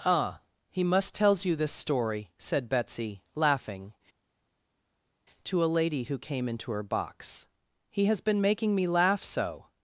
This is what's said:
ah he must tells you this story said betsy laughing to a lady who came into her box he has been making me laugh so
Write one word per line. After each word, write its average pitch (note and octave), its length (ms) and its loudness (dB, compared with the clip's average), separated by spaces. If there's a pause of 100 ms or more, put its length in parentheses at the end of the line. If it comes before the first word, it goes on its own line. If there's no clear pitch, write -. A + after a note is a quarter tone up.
ah C3+ 360 2 (300)
he F3+ 140 -2
must F3+ 300 2
tells G3+ 320 4
you F3 100 2
this D3+ 160 -2
story A2 680 -2
said B2+ 320 -4
betsy A#2 540 -4 (120)
laughing A2+ 580 -2 (1500)
to F3 180 2
a E3 40 4
lady E3 360 0
who B2+ 180 -4
came B2+ 300 -4
into A#2 220 -6
her G#2 120 -2
box - 640 -6 (420)
he G3+ 160 0
has G#3 160 2
been G#3 200 0
making G#3 340 2
me F#3 120 0
laugh F3+ 360 2
so E2+ 440 -6 (160)